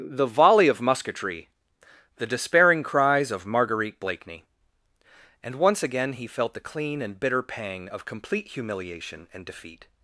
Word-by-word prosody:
the 140 0 -1
volley 155 - +7
of - - +1
musketry, 100 - -3 0.7
the - - -6
despairing 170 +8 +4
cries 140 -1 +2
of 95 -4 -7
Marguerite 110 -1 -1
Blakeney; 85 -3 -9 1.0
and 120 +2 -11
once 195 +5 +2
again 130 -2 -3
he 125 -2 -11
felt 115 0 -5
the - - -10
clean 150 -2 -7
and 100 -2 -11
bitter 130 +2 -1
pang 95 -5 -10
of - - -13
complete 200 - -7
humiliation 90 - -10
and 90 -1 -16
defeat. 80 0 -17
120 Hz, 150 wpm, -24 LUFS, 95-140 Hz, 1.0 s, volley